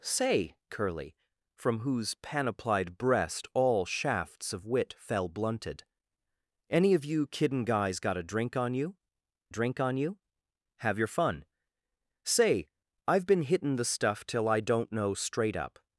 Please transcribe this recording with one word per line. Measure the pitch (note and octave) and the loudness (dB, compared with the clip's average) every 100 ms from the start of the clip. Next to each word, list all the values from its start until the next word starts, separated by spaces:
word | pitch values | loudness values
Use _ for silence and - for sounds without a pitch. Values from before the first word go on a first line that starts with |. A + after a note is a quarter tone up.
"Say," | - - C4 E3+ D#2+ _ _ | -4 -2 2 2 0 _ _
Curly, | - G2+ D#2+ C#2+ _ _ _ _ | -4 -4 -4 -10 _ _ _ _
from | _ B2+ A2+ | _ -2 -2
whose | C3+ B2 G#2 | -2 -2 -4
panoplied | - - D3 C3 - A2+ G2+ F2+ F2+ | -8 -6 -2 -2 -4 0 0 0 -2
breast | B2+ A#2+ E2 - - | 2 2 0 -6 -4
all | B2+ C3 A2 | 2 4 2
shafts | F2 - D3 G#2 E2+ - - | 0 -2 -2 -2 -4 -10 -10
of | G2 | -8
wit | G#2 B2+ - - | -2 -2 -2 -6
fell | - G#2+ F2+ | -4 -2 -2
blunted. | F#2 A2 A2 - C#2 _ _ _ _ _ _ _ _ _ | -4 -4 -4 -8 -12 _ _ _ _ _ _ _ _ _
"Any | E3 G3 | 2 4
of | F3+ | 4
you | D3 D#3 C#3+ | 2 -2 -2
kiddin' | - D3 C3 | 0 0 2
guys | A2 A2 G2 F#2 | 0 2 0 0
got | G#2+ F2+ | -2 -2
a | |
drink | E2 G#2 A#2+ | -2 -2 -2
on | C3+ B2 | -2 -2
you | B2+ D#3 - _ _ _ _ _ | -2 -4 -8 _ _ _ _ _
drink | G#2 A#2+ B2+ | -2 -2 0
on | C3 C3 | -2 0
you? | D3+ G#3 _ _ _ _ _ _ | -2 -4 _ _ _ _ _ _
Have | A2+ G2+ | -2 0
your | A2 | 0
fun. | - D#3+ D#2 - _ _ _ _ _ _ _ | 2 0 -2 -12 _ _ _ _ _ _ _
Say, | - - A3+ A2 D2+ _ _ _ - | -2 4 4 4 -2 _ _ _ 2
I've | F#3 | 2
been | F3+ F#3+ | 4 2
hittin' | C3+ F#3 C#3+ C3 | 4 0 2 0
the | |
stuff | A#2+ - A2+ G#2 | 0 0 0 0
till | - A#2+ A2 | -4 -2 2
I | A2 | 2
don't | G#2+ A#2 A#2 | 2 0 0
know | A2 G2+ | -2 0
straight | G2 - - A2 | -2 -4 0 0
up." | F#2 C#2 _ _ | -2 -8 _ _